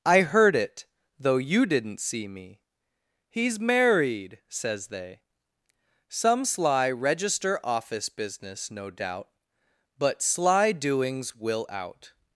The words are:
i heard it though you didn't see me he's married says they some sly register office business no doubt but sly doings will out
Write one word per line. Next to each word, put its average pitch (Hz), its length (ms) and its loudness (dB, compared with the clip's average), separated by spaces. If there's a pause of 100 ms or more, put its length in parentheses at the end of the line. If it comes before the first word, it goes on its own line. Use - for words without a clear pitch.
i 180 160 8
heard 190 340 4
it - 320 -4 (320)
though 131 180 4
you 160 280 2
didn't 113 340 -2
see 110 280 -6
me 95 340 -14 (680)
he's 233 300 -2
married 180 880 2
says 107 400 -6
they 92 340 -12 (880)
some 240 340 2
sly 139 480 2
register 165 720 -2
office 113 460 -4
business 98 640 -10
no 101 180 -10
doubt 92 400 -8 (680)
but 139 240 0
sly 190 500 2
doings 135 640 -2
will 110 340 -4
out - 440 -12 (220)